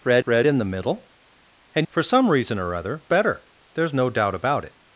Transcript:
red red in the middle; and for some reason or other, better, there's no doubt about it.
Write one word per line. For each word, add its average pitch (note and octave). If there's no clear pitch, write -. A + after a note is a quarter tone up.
red B2
red A#2+
in C#3+
the A2
middle; G2+
and D#3
for -
some B3
reason A#2+
or F2
other, F#2+
better, G3
there's D#3+
no B2+
doubt G#2
about B2
it. -